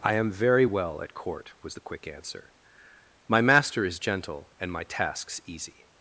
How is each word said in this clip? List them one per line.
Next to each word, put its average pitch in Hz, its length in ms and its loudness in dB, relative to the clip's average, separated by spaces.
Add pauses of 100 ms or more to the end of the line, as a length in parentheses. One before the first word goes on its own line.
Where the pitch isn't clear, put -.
I 107 120 2
am 110 160 2
very 123 340 4
well 92 380 0
at - 100 -10
Court," - 400 -10 (100)
was 80 140 -12
the - 80 -14
quick - 260 -12
answer." 69 460 -16 (720)
My 113 140 6
master 131 420 6
is 90 160 -4
gentle 87 600 -6
and 90 120 -4
my 85 120 -6
tasks - 640 -6
easy." - 400 -14 (140)